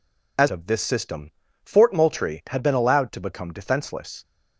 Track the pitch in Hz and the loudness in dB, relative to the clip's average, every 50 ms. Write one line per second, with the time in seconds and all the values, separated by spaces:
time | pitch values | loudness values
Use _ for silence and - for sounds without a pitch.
0 | _ _ _ _ _ _ _ - 143 143 98 85 82 95 110 107 - - 127 117 | _ _ _ _ _ _ _ 2 2 2 2 -6 -2 -4 -4 -2 -2 -4 -4 -4
1 | - - 80 73 73 78 _ _ _ _ _ _ _ - - 202 226 233 196 160 | -4 -6 -10 -10 -12 -16 _ _ _ _ _ _ _ 2 6 6 6 6 6 2
2 | 160 156 - - 98 82 78 76 _ - - 135 123 143 135 127 117 120 139 147 | 2 2 2 -2 -4 -4 -4 -8 _ -6 -6 -2 0 0 0 2 2 4 4 2
3 | 135 113 - - 90 98 - - 90 87 82 101 - - 127 147 147 - - - | 2 -2 -8 -8 -8 -8 -8 -8 -10 -10 -10 -12 -4 -2 -2 -2 -2 -8 -12 -12
4 | - - - - _ _ _ _ _ _ _ | -12 -12 -18 -18 _ _ _ _ _ _ _